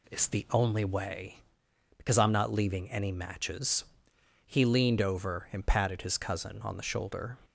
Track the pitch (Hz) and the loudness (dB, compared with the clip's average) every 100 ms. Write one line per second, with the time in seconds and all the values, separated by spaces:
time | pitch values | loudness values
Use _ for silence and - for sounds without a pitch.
0 | - - - 104 - 117 120 107 101 95 | -10 0 2 2 0 2 2 2 0 -2
1 | 98 92 95 - _ _ _ _ _ _ | -4 -8 -12 -16 _ _ _ _ _ _
2 | - - 107 107 107 107 101 92 92 101 | 2 4 6 4 2 0 0 -2 -6 -4
3 | 101 90 90 - - 82 135 - - _ | -4 -4 -8 -6 -8 -2 2 0 0 _
4 | _ _ _ _ _ 143 123 123 123 110 | _ _ _ _ _ 2 4 4 4 2
5 | 98 92 95 87 - 101 - - 98 95 | 0 0 -4 -6 -6 -4 2 2 2 -2
6 | 95 - - 87 98 98 107 95 - - | -4 -4 -2 -4 -6 -8 -8 -6 -4 -4
7 | 101 92 120 127 - | -4 -6 -8 -12 -16